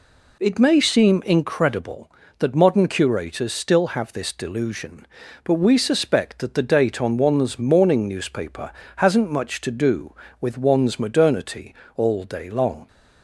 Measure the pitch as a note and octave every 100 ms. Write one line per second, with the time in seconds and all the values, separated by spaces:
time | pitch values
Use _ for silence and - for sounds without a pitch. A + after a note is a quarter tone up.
0 | _ _ _ _ G3+ G3 C4 D#4+ - A#3
1 | G#3+ F#3+ G3 E3 D#3 - D#3 G#2+ E2 -
2 | - _ _ _ C#3+ C#3 F#3 G3+ F#3 -
3 | C#3 G#2+ E2+ - A#2 - - F3 F3 C3+
4 | A2+ G#2 F#2 - F2 G#2 A#2 G#2+ D#2 E2+
5 | - - - - - E3 F#3+ C4 - C#4+
6 | - B2+ F2+ - B2 - B2+ D#3 B2 -
7 | A#2+ A#2 D3 C#3+ B2+ - A#2+ E3 F#3+ C3
8 | G2+ F#2+ - - E2 - - - - -
9 | F#3+ G#3 G3+ D3 B2 - - A#2 C#3+ F#2
10 | - - - _ B2+ B2 C3+ C3+ B2 -
11 | G#2+ D#3 D#3+ G#2+ - - - - - -
12 | A2+ G#2 F#2 E2+ F2+ A#2 B2+ - - _
13 | _ _